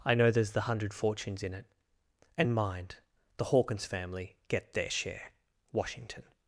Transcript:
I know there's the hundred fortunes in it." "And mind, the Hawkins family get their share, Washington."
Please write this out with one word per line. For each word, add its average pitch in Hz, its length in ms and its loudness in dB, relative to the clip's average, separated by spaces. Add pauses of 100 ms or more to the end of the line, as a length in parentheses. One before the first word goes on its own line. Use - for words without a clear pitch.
I 127 120 4
know 117 160 8
there's 110 200 2
the 107 100 0
hundred 107 320 -2
fortunes 104 500 -2
in 92 100 -4
it." 95 120 -12 (720)
"And 120 180 2
mind, 92 420 -2 (400)
the - 80 -2
Hawkins 120 400 2
family 90 520 -8 (100)
get - 260 -2
their - 180 -2
share, - 440 -6 (400)
Washington." - 500 -6 (240)